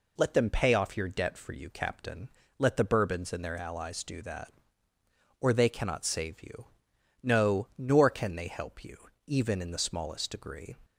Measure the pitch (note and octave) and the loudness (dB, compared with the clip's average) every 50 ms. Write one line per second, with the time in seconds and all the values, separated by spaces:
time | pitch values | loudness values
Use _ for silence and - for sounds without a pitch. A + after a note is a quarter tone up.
0 | _ _ _ - D3+ - - - A#2+ G#2 - - - C3 A#2+ G#2 G2 - - G#2+ | _ _ _ 0 0 4 4 4 4 4 2 4 6 6 6 4 2 0 -2 -4
1 | F#2+ F2+ - - F2+ - - - - - - C2+ - - _ - - - - - | -4 -2 -2 0 -2 -2 -2 -6 -12 -12 -10 -10 -12 -14 _ -6 -6 -6 -6 -8
2 | - - E2 - G2+ - _ _ _ _ _ _ C3+ - - - A2+ - A#2 A2 | -12 -12 -10 -10 -14 -14 _ _ _ _ _ _ 2 2 4 4 2 4 4 4
3 | G#2 F2+ F#2 F2 F2+ - - E2+ F2 E2+ E2+ F2 F2 E2 E2+ E2+ E2 E2 E2+ - | 4 2 0 -4 -4 -6 -6 -6 -6 -6 -6 -6 -6 -8 -6 -6 -8 -8 -8 -10
4 | - - F2+ E2+ D#2+ F2 D#2 D2 - - _ _ _ _ _ _ _ _ _ _ | -10 -10 -12 -10 -10 -10 -10 -10 -12 -14 _ _ _ _ _ _ _ _ _ _
5 | _ _ _ _ _ _ _ _ - C3 A2+ A#2+ A#2+ A#2 - - B2 F#2+ D2+ - | _ _ _ _ _ _ _ _ 2 2 6 6 4 4 4 -2 -4 -4 -4 -4
6 | - - - E2+ D#2+ D#2+ D2+ - - - - - - _ _ _ _ _ _ _ | -4 -4 -2 -2 -4 -6 -8 -14 -16 -16 -16 -16 -16 _ _ _ _ _ _ _
7 | _ _ _ _ - B2+ A#2 A2+ G#2+ G#2 G2+ F#2+ - _ _ - C3 B2+ C#3 D3+ | _ _ _ _ 0 2 4 4 6 4 4 2 -2 _ _ -8 0 4 6 6
8 | C#3+ B2 - - A#2+ G2+ E2+ E2+ E2+ E2 - - E2+ - _ - - - - - | 6 6 4 0 -6 -6 -4 -6 -8 -8 -8 -8 -10 -10 _ -16 -18 -18 -18 -20
9 | - - _ _ _ - - C3+ A#2 A2+ G2+ F#2 F2 F2 E2+ E2 - - - E2+ | -20 -20 _ _ _ -2 0 0 2 2 0 -2 -2 -6 -4 -4 -4 -4 -4 -6
10 | D#2+ D2+ D#2+ - - - - - - C#2+ C#2 C#2+ E2+ - C3 - - _ _ | -6 -6 -6 -8 -6 -6 -8 -10 -10 -12 -12 -12 -12 -14 -16 -16 -20 _ _